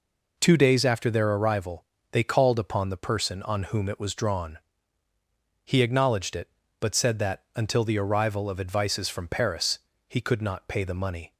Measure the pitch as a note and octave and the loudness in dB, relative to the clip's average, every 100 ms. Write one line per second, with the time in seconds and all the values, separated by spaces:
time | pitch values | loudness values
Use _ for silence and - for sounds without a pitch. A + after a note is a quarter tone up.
0 | _ _ _ _ - E3 C3+ B2+ B2+ A#2 | _ _ _ _ 6 8 8 6 2 2
1 | A#2+ A2 G#2+ G#2 A2 G#2 F2+ E2+ _ _ | 0 2 2 2 0 0 -4 -12 _ _
2 | _ A#2+ A#2 - C3 A#2 G#2 G#2 F#2+ F#2 | _ -2 2 4 4 2 -2 -4 -2 -4
3 | - A2 - F#2+ G#2+ G#2 F#2+ A2 G2 G#2 | -4 -4 -4 -6 -4 -4 -2 -4 -4 -6
4 | G2+ - A2 F#2+ E2 D#2 _ _ _ _ | -8 -4 -2 -2 -6 -14 _ _ _ _
5 | _ _ _ _ _ _ - C3 A#2+ C3 | _ _ _ _ _ _ 0 2 4 2
6 | C3+ G#2+ F2 E2+ - _ _ _ A2 - | 2 0 -4 -8 -10 _ _ _ -2 0
7 | B2 G#2+ G2+ F#2+ _ - A2 A#2+ A2 G#2+ | 0 0 -2 -4 _ -6 -2 0 0 0
8 | G2 G#2 A2 G2+ G2+ F#2 F#2 G#2 G#2 - | 0 0 0 -2 -6 -6 -2 -2 -2 -2
9 | G2 - F2 - A#2 E2 - - _ _ | -4 -6 -6 -2 -2 0 -4 -4 _ _
10 | _ B2+ - A2+ G#2 F#2 - G#2+ F#2 F2+ | _ -6 -2 -2 -2 -6 -6 -6 -4 -4
11 | F#2+ F2 E2+ | -4 -6 -12